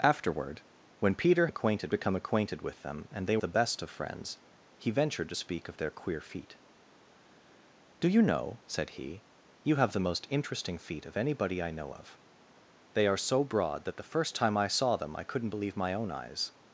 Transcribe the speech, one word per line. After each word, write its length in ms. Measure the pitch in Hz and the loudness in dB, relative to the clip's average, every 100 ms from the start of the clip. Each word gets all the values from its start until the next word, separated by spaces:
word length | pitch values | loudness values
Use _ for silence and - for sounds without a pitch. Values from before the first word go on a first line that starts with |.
Afterward, 600 | 143 147 90 76 69 78 - - - - | 4 4 -2 -2 -6 -8 -16 -20 -20 0
when 160 | 101 | 2
Peter 340 | 95 175 175 165 | 4 4 6 4
acquainted 460 | - 113 104 80 | 2 0 0 -2
become 260 | 104 104 | 0 0
acquainted 460 | 92 - 110 104 76 | -2 2 0 2 -4
with 220 | 76 - | -8 -8
them 260 | 71 76 - | -10 -10 -8
and 140 | 107 | -6
they 120 | 95 110 | 0 0
the 120 | 90 | 2
best 340 | 92 117 - | 2 2 -2
of 80 | 82 | -8
friends, 480 | - 71 - - - - _ _ - | -8 -8 -8 -12 -14 -20 _ _ -6
he 120 | 117 | -2
ventured 380 | 113 151 - 80 | 0 0 -2 -6
to 80 | |
speak 320 | 87 - 87 - | -6 -6 -8 -8
of 100 | - | -6
their 140 | 78 | -6
queer 300 | - - 78 | -4 -6 -6
feet. 360 | - 90 - - - - - - - - - - - - - - - - | -6 -12 -12 -20 -20 -20 -20 -20 -20 -20 -20 -20 -20 -20 -20 -20 -20 0
"Do 80 | 170 | 4
you 160 | 214 | 6
know," 380 | 185 76 69 120 | 6 4 -2 -8
said 260 | - - 73 | -6 -4 -4
he, 340 | - 69 92 _ - - - | -6 -10 -10 _ -20 -20 -6
"you 120 | 143 | 0
have 160 | 147 117 | 4 4
the 140 | 104 90 | 4 0
most 200 | 85 - | 0 -2
interesting 500 | 139 143 117 - 87 | -2 -2 -6 -6 -8
feet 260 | - 78 | -6 -8
of 120 | 80 98 | -6 -4
anybody 440 | 135 143 98 90 | -2 0 0 0
I 100 | 85 | -2
know 220 | 78 71 | -4 -8
of. 260 | - - - - - - - - - - | -10 -16 -20 -20 -20 -20 -20 -20 -20 -4
They 160 | 113 104 | 2 4
are 80 | 98 | 4
so 260 | - 131 | 2 2
broad 400 | 139 107 82 73 | 2 2 2 -2
that 120 | 92 - | -6 -8
the 140 | - | -4
first 260 | 160 156 - | -2 -2 2
time 200 | 113 104 | 2 4
I 120 | 101 | 2
saw 260 | - 131 | 2 2
them 220 | 101 76 78 | 2 -2 -6
I 80 | |
couldn't 260 | 87 131 113 | -6 -4 -4
believe 240 | 104 101 | -2 -4
my 180 | 98 92 | 0 -2
own 200 | 98 110 | 0 -2
eyes. 400 | 69 60 73 - - - | -6 -8 -8 -8 -10 -20